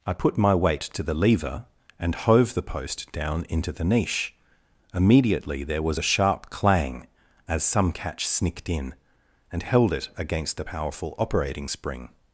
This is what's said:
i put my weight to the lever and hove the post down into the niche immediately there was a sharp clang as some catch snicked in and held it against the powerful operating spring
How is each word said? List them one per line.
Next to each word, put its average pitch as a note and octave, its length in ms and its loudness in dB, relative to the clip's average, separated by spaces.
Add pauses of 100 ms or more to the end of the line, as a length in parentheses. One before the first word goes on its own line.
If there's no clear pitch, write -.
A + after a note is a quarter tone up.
i G2 100 -4
put - 240 0
my G2+ 180 4
weight E2 260 2 (120)
to - 100 -6
the D2+ 100 -2
lever D#2 520 2 (340)
and E2+ 160 -2
hove A2+ 400 4
the F2 80 -2
post - 480 -8
down D#2 380 -4
into E2 220 -2
the D#2 120 -6
niche - 520 0 (600)
immediately F#2 680 4
there D2+ 200 -4
was D#2+ 160 0
a D#2+ 60 -4
sharp - 460 0
clang E2 580 0 (420)
as D#2+ 160 -2
some F#2+ 260 2
catch - 340 -8
snicked - 440 -4
in C#2 260 -4 (560)
and F2 120 -4
held A#2+ 300 4
it C#2 240 -6
against D#2+ 400 -4
the E2 80 -6
powerful D#2 540 -6
operating D2 540 -2
spring B1+ 400 -10 (240)